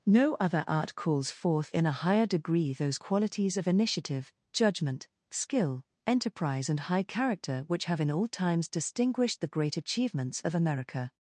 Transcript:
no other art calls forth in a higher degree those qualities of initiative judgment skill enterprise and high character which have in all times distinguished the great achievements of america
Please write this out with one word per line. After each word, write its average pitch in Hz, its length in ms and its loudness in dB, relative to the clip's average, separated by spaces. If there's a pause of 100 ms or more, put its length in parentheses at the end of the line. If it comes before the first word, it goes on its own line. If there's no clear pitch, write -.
no 247 340 6
other 170 280 0
art 156 280 -2
calls 143 340 0
forth 156 460 -2
in 165 100 4
a 156 60 2
higher 185 340 2
degree 165 480 0
those 139 240 -2
qualities 202 640 0
of 185 100 -2
initiative 180 640 0 (220)
judgment 165 560 0 (220)
skill 143 540 -2 (220)
enterprise 147 640 0
and 151 120 0
high 180 220 0
character 190 640 -2
which 175 200 -2
have 170 160 0
in 147 80 2
all 175 180 0
times 170 400 0
distinguished 240 720 -2
the 156 80 -4
great 151 300 -2
achievements 151 640 -4
of 165 120 -2
america 135 580 -2 (240)